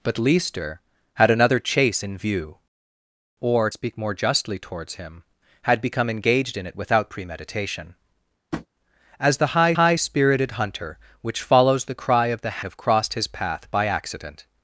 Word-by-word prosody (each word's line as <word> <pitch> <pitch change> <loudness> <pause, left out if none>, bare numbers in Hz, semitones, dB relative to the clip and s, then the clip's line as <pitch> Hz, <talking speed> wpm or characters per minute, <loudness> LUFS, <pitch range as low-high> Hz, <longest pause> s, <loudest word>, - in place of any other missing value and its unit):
But 115 - -3
Leicester 135 - 0 0.3
had 110 - +5
another 120 +2 +5
chase 130 -7 +2
in 100 -1 -9
view 90 -6 -5 0.8
or, 120 -2 +1
speak 115 +2 -7
more 110 -2 -4
justly - - 0
towards - - -11
him, 85 +2 -16 0.4
had 120 -2 +3
become 120 -1 -2
engaged 115 +2 0
in 95 - -8
it 90 - -13
without 110 -2 +1
premeditation, 90 0 -8 1.2
as 140 0 +2
the 150 0 +1
high 165 0 +5
high 170 0 +5
spirited 135 -5 +2
hunter 105 -3 -6 0.2
which 115 0 -5
follows 130 0 +5
the 130 - -8
cry 120 -2 +2
of 115 -1 -3
the 115 -2 -6
have 95 - -11
crossed 110 -2 +1
his 110 -3 -1
path - - -7
by - - +1
accident. - - -6
115 Hz, 155 wpm, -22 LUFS, 105-130 Hz, 1.2 s, had